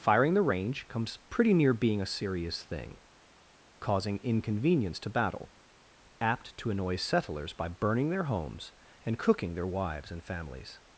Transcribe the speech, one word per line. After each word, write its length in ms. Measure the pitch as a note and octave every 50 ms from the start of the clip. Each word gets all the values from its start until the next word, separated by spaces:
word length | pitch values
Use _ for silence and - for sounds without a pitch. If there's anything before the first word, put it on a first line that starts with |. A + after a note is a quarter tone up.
Firing 320 | - A2+ G#2+ A2+ C3 D#3 F3+
the 80 | G#3
range 460 | G3 C#3+ G2 F#2 F#2+ A2+ - - -
comes 300 | - - A2+ A2+ - -
pretty 360 | - - - - - A#3+ A3+ G3
near 220 | E3+ D3+ C3 B2
being 260 | G#2+ B2 A2+ G#2+ G#2
a 60 | F#2+
serious 560 | - - - A2 G2 F#2+ F2 E2+ E2+ E2+ - -
thing, 340 | - F2 D2 A#1 A#1 - - - - - - - - - - - - - - - - - -
causing 380 | - - G#2 G2 F#2+ G#2 G2+ G2 -
inconvenience 760 | B2 A2+ A2 - A2+ G#2+ G#2 B2 E3 F3+ D3 G#2+ F2 D#2+ -
to 100 | - G#2+
battle, 400 | - B2 A2+ - - - - - - - - - - - - - - - - - - -
apt 380 | A2+ A2+ A#2+ - - - -
to 140 | - - A#2
annoy 240 | G#2 G2 F#2 F#2 F#2
settlers 580 | F2 - - - F3 - - D#2+ D2+ D2 - -
by 140 | - -
burning 420 | E2+ F2 - A2 G#2 A2+ A#2+ C#3 D#3
their 140 | F3+ G3 F3
homes 480 | C#3 A#2 F2+ D#2 B1+ G#1+ G1+ - - - - - - - - -
and 140 | A#2 A2+ -
cooking 360 | - A3+ G#3+ - A2+ F2 E2+
their 120 | E2+ F2
wives 420 | F#2+ F2+ F#2+ F#2+ E2+ D2+ D2+ D2+ -
and 140 | F2 E2 -
families. 560 | - F#2+ E2+ E2 D2 B1+ C2 - - - - - - -